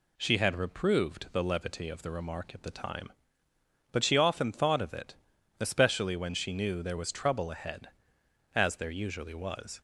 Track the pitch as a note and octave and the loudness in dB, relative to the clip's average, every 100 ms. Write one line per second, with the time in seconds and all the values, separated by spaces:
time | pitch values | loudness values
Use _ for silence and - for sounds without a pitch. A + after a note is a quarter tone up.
0 | _ _ - A2 G2+ F2+ F2+ - F#3 F#3 | _ _ 2 4 4 2 -4 0 2 4
1 | D#2+ - - F#2 F2+ F2 - - E2+ D#2+ | 2 -4 -4 -2 0 0 -2 -6 -8 -6
2 | E2 E2+ E2+ E2 - - - - - - | -6 -6 -6 -6 -8 -12 -12 -8 -8 -8
3 | - _ _ _ _ _ _ _ _ A#2+ | -12 _ _ _ _ _ _ _ _ 0
4 | - C#3 E3 - B2 - D3+ D3+ F#2 - | 4 6 6 4 -4 2 2 4 0 -6
5 | - - _ _ _ _ G2+ - B2+ - | -12 -18 _ _ _ _ -2 4 4 4
6 | F#2+ F2 F2 F2 - F#2 G#2 F2+ F2 F2 | -2 -2 -4 -4 -4 -2 0 -2 -2 -4
7 | E2 - C#3+ B2 E2 D#2 - - - _ | -4 -2 0 0 -4 -6 -8 -10 -16 _
8 | _ _ _ _ _ A#2 F#2 - E2 F2+ | _ _ _ _ _ 2 2 2 -6 -4
9 | G#2 E2 D#2+ E2 F#2 - - - | -4 -4 -8 -6 -6 -6 -10 -14